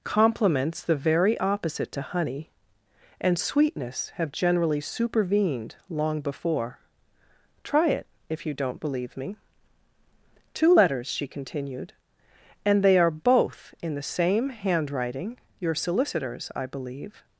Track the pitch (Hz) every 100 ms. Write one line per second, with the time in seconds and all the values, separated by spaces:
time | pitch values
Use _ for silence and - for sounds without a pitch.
0 | - 214 226 220 202 139 143 165 - 147
1 | 151 165 196 226 196 202 165 - 131 -
2 | - 180 151 139 160 _ _ _ _ _
3 | _ _ 185 175 - 285 302 - 123 -
4 | - - 160 - 175 175 165 147 - -
5 | 233 226 180 208 190 127 113 - _ 156
6 | 156 156 143 - 170 151 117 - _ _
7 | _ _ _ _ _ _ - 294 330 107
8 | - _ _ 156 156 143 131 - 151 131
9 | 123 - 143 214 _ _ _ _ _ _
10 | _ _ _ _ _ - 320 339 180 131
11 | 123 - 143 147 135 151 139 131 175 _
12 | _ _ _ _ - _ 208 208 196 185
13 | 170 156 247 247 120 - - - 170 143
14 | - - 175 208 269 226 190 170 147 139
15 | 123 131 196 247 _ _ 170 156 - 185
16 | 285 156 127 120 - - 131 139 127 135
17 | 156 - _